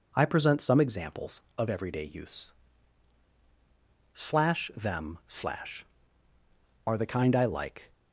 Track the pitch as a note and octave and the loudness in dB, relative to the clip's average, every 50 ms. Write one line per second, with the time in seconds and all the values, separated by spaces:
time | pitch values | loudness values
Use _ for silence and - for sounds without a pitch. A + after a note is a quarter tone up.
0 | _ _ _ C3+ D3 D3+ - E3 C#3+ D3+ D3 C#3+ - - B2+ D3 D3+ B2+ - - | _ _ _ 2 2 2 2 4 4 4 4 4 4 4 6 4 4 2 0 -4
1 | E2 D2+ - - - - - - _ _ _ - A2+ A2 G2+ F2 F#2+ F2+ E2 D#2+ | -4 -8 -8 -10 -12 -12 -12 -18 _ _ _ -4 -2 -2 -2 -4 -4 -6 -6 -6
2 | D2+ D2 D2+ E2 D#2 - - - - - _ _ _ _ _ _ _ _ _ _ | -8 -8 -10 -14 -14 -10 -8 -8 -8 -8 _ _ _ _ _ _ _ _ _ _
3 | _ _ _ _ _ _ _ _ _ _ _ _ _ _ _ _ _ _ _ _ | _ _ _ _ _ _ _ _ _ _ _ _ _ _ _ _ _ _ _ _
4 | _ _ _ - - - - D3+ D#3 E3 E3+ - - - - - G#2 G#2 F2+ D#2+ | _ _ _ -4 -2 2 4 4 4 4 2 -2 -4 -8 -10 -6 -4 -4 -4 -4
5 | D#2 D2+ E2 - _ _ - - - E2+ - - - - - - - _ _ _ | -6 -8 -10 -12 _ _ -4 -4 -2 -2 -6 -6 -10 -14 -14 -16 -18 _ _ _
6 | _ _ _ _ _ _ _ _ _ _ _ _ _ _ _ _ _ A2+ A2+ G#2 | _ _ _ _ _ _ _ _ _ _ _ _ _ _ _ _ _ -4 -2 -2
7 | A2+ - - B2 B2+ B2+ B2 B2 B2+ A2+ D#2+ C#2+ C#2+ C#2+ _ - - _ _ _ | -2 -2 0 2 4 4 4 4 2 2 0 -4 -6 -8 _ -16 -20 _ _ _
8 | _ _ | _ _